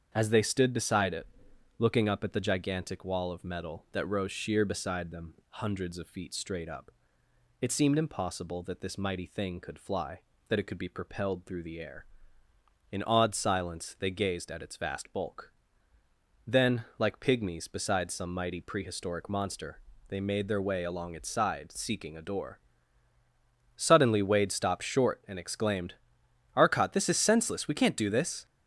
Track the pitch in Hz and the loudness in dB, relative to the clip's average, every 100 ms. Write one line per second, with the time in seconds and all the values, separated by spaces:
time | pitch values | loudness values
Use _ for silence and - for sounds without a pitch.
0 | _ 110 107 110 104 - 127 120 - 107 | _ 0 6 6 6 4 4 4 2 2
1 | 95 82 - - - - _ - 117 120 | 2 -2 -10 -20 -20 -20 _ 0 2 4
2 | 104 98 104 107 98 95 95 92 90 95 | 2 0 -2 -2 0 0 0 -4 -4 -8
3 | 92 92 90 87 90 87 82 82 _ - | -4 -2 -2 -6 -6 -6 -6 -10 _ -4
4 | 80 101 95 - - 107 101 104 98 90 | 0 0 -2 -4 0 2 2 0 -2 -4
5 | 87 85 82 - _ - 110 95 90 87 | -6 -10 -12 -16 _ -6 -4 -2 -4 -6
6 | 82 95 87 - - 92 82 69 - _ | -10 -12 -10 -10 -6 -6 -6 -10 -12 _
7 | _ _ _ _ _ _ 123 - 143 147 | _ _ _ _ _ _ -4 2 4 4
8 | 160 - 90 - 82 87 87 90 95 - | 0 -4 -4 -6 -8 -8 -6 -8 -8 -4
9 | 98 92 87 - 95 87 - 80 - 95 | -4 -4 -6 -6 -4 -6 -10 -14 -4 -4
10 | 71 87 _ _ _ 104 98 90 90 - | -4 -10 _ _ _ -2 0 -6 -8 -8
11 | 90 - 98 90 - 90 82 82 78 69 | -10 -4 -2 -2 -6 -8 -8 -10 -12 -14
12 | - - - - _ _ _ _ _ 98 | -18 -20 -20 -20 _ _ _ _ _ -6
13 | 98 113 113 - 110 92 87 82 - - | 4 6 6 2 2 2 0 -8 -12 -4
14 | 95 92 98 87 - 82 - - 80 69 | -4 0 0 0 -6 -10 -12 -6 -6 -6
15 | - 98 87 - - _ _ _ _ _ | -8 -6 -6 -8 -20 _ _ _ _ _
16 | _ _ _ _ - 131 127 120 - - | _ _ _ _ 0 4 4 2 -4 0
17 | 107 - - 127 98 82 - 98 - 95 | 0 2 0 2 0 -6 -8 -8 0 0
18 | 87 - 90 90 90 87 - 104 90 - | 0 -6 -4 -4 -4 -6 -6 -6 -6 -8
19 | 92 85 - 101 98 - 76 - - - | -6 -6 -4 -4 -4 -6 -12 -14 -20 -20
20 | - 98 98 101 101 104 95 95 87 87 | -8 -4 -2 -2 0 0 0 -2 -2 -4
21 | 87 82 - - 104 73 76 - - 107 | -8 -8 -6 0 0 -2 -10 -10 -6 -6
22 | 78 80 82 98 67 - _ _ _ _ | -6 -12 -6 -4 -6 -12 _ _ _ _
23 | _ _ _ _ _ _ _ - - 165 | _ _ _ _ _ _ _ -6 6 8
24 | 127 107 98 104 101 - 95 90 - - | 8 4 4 4 4 0 0 -2 0 2
25 | 120 - - 95 - - 107 95 87 - | 2 0 -10 -12 -10 -2 0 0 -4 -10
26 | _ _ _ _ _ - 165 - 95 202 | _ _ _ _ _ 4 6 6 2 2
27 | - 170 - 226 - 180 - 151 247 - | 0 2 4 4 4 -4 -4 2 2 2
28 | 104 110 175 - - _ | 2 2 0 -8 -14 _